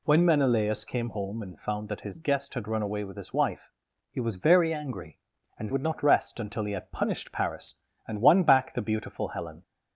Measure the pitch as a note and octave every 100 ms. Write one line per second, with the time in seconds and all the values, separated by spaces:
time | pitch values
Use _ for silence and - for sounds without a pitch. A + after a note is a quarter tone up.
0 | - D#3 F3 D3+ C3+ A#2 G#2+ G#2+ - B2
1 | A#2 G#2+ G2 A2+ G2 F2+ - G#2 G#2 G#2
2 | G#2 F#2 - C#3 - A#2+ G#2+ A2 G#2 G#2
3 | G2+ G2 F#2 C#3 C3 F2+ - _ _ _
4 | _ - A#2 F#2 D#3 F3+ E3 D3+ D3 G#2
5 | E2 - _ _ _ - G#2+ C3 D3 D#3
6 | D3 A#2+ - - G#2+ A#2 G#2 G2 - -
7 | A#3+ F3+ - - F#2 D#2+ - - _ _
8 | - G#2+ B2 F#3+ D3+ C3 - - G#2+ G#2+
9 | - - G2+ G2 E2+ D#2+ _ _ _